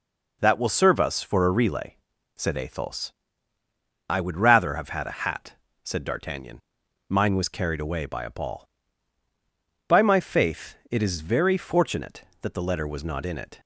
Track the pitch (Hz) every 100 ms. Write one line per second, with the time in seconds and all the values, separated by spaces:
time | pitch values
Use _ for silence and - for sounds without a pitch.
0 | _ _ _ _ 104 92 117 - 190 135
1 | 69 - - 95 90 95 113 69 - _
2 | _ _ _ - - 71 65 - - -
3 | - _ _ _ _ _ _ _ _ _
4 | - 92 87 82 113 117 85 73 73 80
5 | 71 - 90 - - _ _ _ - 87
6 | 69 57 - 69 62 57 _ _ _ _
7 | _ 98 104 95 85 - 87 78 76 85
8 | 71 62 58 - 71 50 _ _ _ _
9 | _ _ _ _ _ _ _ _ _ 175
10 | 220 190 - 170 87 76 - - _ 120
11 | 104 87 80 123 185 190 - 175 170 82
12 | 64 - - _ 104 - 90 85 76 73
13 | 80 71 90 76 - -